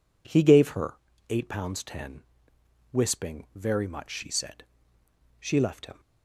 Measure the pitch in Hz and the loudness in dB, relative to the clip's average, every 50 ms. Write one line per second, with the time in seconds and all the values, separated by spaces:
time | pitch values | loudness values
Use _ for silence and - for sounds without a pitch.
0 | _ _ _ _ _ - - 156 156 151 147 143 143 - - 98 78 76 - _ | _ _ _ _ _ 0 2 4 8 10 8 8 8 4 -2 -6 -6 -6 -8 _
1 | _ _ _ _ _ - 113 117 - _ - 101 95 90 92 - - - - 85 | _ _ _ _ _ -6 -6 -6 -4 _ -8 -8 -6 -6 -8 -10 -10 -12 -12 -12
2 | 73 67 65 69 _ _ _ _ _ _ _ _ _ _ _ _ _ _ - 123 | -12 -12 -16 -20 _ _ _ _ _ _ _ _ _ _ _ _ _ _ -2 0
3 | 120 - - _ - 82 78 78 - _ _ 98 95 110 107 104 104 92 82 76 | 0 0 -2 _ -8 -10 -10 -12 -16 _ _ -8 -4 -2 -2 -2 -2 -4 -8 -12
4 | - - - - - - - - - - - - - _ _ _ _ _ _ _ | -12 -12 -14 -14 -12 -8 -8 -8 -8 -10 -18 -20 -20 _ _ _ _ _ _ _
5 | _ _ _ _ _ _ _ _ - - 147 143 127 98 82 - - - - - | _ _ _ _ _ _ _ _ -6 0 2 2 2 0 -2 -10 -18 -18 -18 -20
6 | _ _ _ _ | _ _ _ _